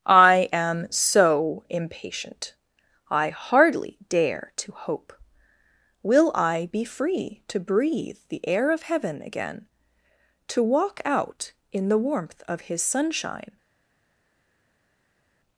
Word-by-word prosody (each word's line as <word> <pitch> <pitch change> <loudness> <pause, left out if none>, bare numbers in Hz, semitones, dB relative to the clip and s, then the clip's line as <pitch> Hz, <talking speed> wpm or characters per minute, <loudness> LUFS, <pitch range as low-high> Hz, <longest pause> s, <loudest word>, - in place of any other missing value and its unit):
I 185 -1 +9
am 170 +1 -1
so 160 -6 +4
impatient! 170 -1 -8 0.6
I - - +2
hardly 330 +9 +3
dare 170 -2 0
to - - -6
hope. - - -9 0.9
Will 290 +9 +5
I 165 +1 0
be 215 +1 -3
free 265 - -5
to 210 - -3
breathe 215 - -1
the - - -9
air 310 - +2
of 320 0 -2
heaven 325 -1 -4
again, - - -9 0.8
to 245 - 0
walk 300 - 0
out - - -2 0.2
in 195 -1 -3
the 215 0 +4
warmth 250 - -4
of 170 -1 -6
His 170 -1 -4
sunshine? 310 - -2
215 Hz, 110 wpm, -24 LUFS, -, 0.9 s, I